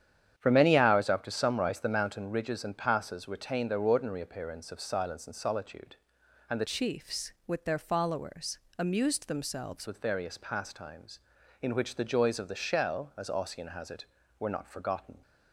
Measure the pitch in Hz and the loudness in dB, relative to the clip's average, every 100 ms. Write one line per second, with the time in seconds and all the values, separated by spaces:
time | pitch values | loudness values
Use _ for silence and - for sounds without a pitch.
0 | _ _ _ _ 127 127 160 151 120 104 | _ _ _ _ 6 8 10 8 8 6
1 | 101 95 - - 123 120 90 98 113 107 | 6 0 0 0 2 2 0 0 0 2
2 | 101 107 101 113 113 113 104 98 123 110 | 0 -2 -2 -2 -2 -4 -4 -2 2 2
3 | - 90 95 95 - 127 117 104 107 120 | 0 -10 -8 -10 -4 -2 0 2 4 4
4 | 120 92 85 101 82 82 - 104 - 98 | 2 -6 -8 -8 -8 -8 -12 -10 -4 -2
5 | 92 80 - - - 110 95 - - - | -2 -6 -12 -6 -2 -2 -4 -16 -18 -20
6 | _ _ _ _ _ 117 107 - 247 - | _ _ _ _ _ -2 -2 0 -2 -2
7 | - - - _ - 170 - 156 - 170 | -8 -8 -8 _ -6 -4 -2 -2 0 0
8 | 170 151 147 170 - - _ - 175 196 | 2 -2 -6 -8 -8 -8 _ -2 0 2
9 | 277 285 - 147 143 131 117 92 - 98 | 2 0 -2 -4 -4 -6 -8 -8 -10 -4
10 | 117 98 87 - - 107 95 - 80 82 | -2 0 -2 -10 -6 -6 -6 -12 -14 -14
11 | 90 - _ _ - _ 131 120 123 - | -18 -20 _ _ -20 _ -2 0 -2 -4
12 | 117 123 117 117 95 98 - 170 107 90 | 0 4 4 2 -6 -6 0 2 2 -2
13 | 143 - 98 95 92 - 85 87 82 82 | -6 -10 -4 -4 -4 -8 -10 -10 -10 -12
14 | - _ _ _ 107 92 - 92 95 92 | -14 _ _ _ -2 -2 -6 -6 -2 -2
15 | - 85 _ _ _ | -6 -20 _ _ _